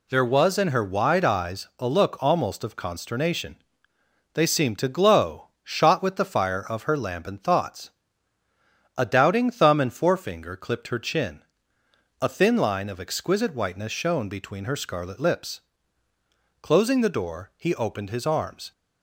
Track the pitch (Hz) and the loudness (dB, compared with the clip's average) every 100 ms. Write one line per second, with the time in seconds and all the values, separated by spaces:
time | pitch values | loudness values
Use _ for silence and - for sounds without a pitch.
0 | _ 131 123 135 180 190 190 127 98 98 | _ 0 4 4 4 2 0 0 0 0
1 | 123 180 156 98 87 92 - _ 123 165 | 2 2 2 0 -2 -8 -14 _ -2 2
2 | 185 - 135 170 110 - 117 - 90 85 | 0 2 0 2 0 -4 -10 -8 -8 -8
3 | - 120 165 165 78 - _ _ _ _ | -8 -4 -2 -4 -10 -16 _ _ _ _
4 | _ _ _ - 165 - 135 101 135 131 | _ _ _ -2 0 2 0 0 -4 2
5 | 202 185 87 78 - _ - - 156 170 | 6 6 4 -6 -20 _ -12 2 4 4
6 | 190 190 190 113 95 92 101 113 - 151 | 0 -2 -2 0 0 -2 -4 -6 -2 -2
7 | 101 87 80 98 - 180 87 - - _ | -2 -6 -10 -8 0 0 0 -12 -20 _
8 | _ _ _ _ _ _ _ _ _ - | _ _ _ _ _ _ _ _ _ -4
9 | 120 131 151 220 247 - 156 147 127 - | 2 4 4 4 0 4 4 6 0 0
10 | 165 185 - 85 82 92 - 120 - 120 | 0 0 -4 -10 -12 -12 -6 -6 -4 -6
11 | - 165 104 76 _ _ _ _ _ _ | -4 -4 -4 -8 _ _ _ _ _ _
12 | _ _ 127 - 202 240 120 95 101 90 | _ _ -6 2 4 4 2 0 -6 -10
13 | 90 - - 202 226 131 95 90 110 - | -8 -6 -2 0 0 -2 -4 -4 -8 -4
14 | 170 165 104 98 - 98 101 139 - 90 | -2 -2 -2 -8 -8 -10 -6 -6 -6 -8
15 | 90 98 165 - - - _ _ _ _ | -8 -2 -2 -2 -6 -14 _ _ _ _
16 | _ _ _ _ _ _ - 156 226 269 | _ _ _ _ _ _ 2 2 4 2
17 | 220 131 87 82 95 _ 165 - 110 113 | 0 -2 -6 -8 -16 _ -4 -2 -2 -4
18 | 101 120 156 156 92 - - _ _ _ | -8 -4 -2 -2 -4 -10 -20 _ _ _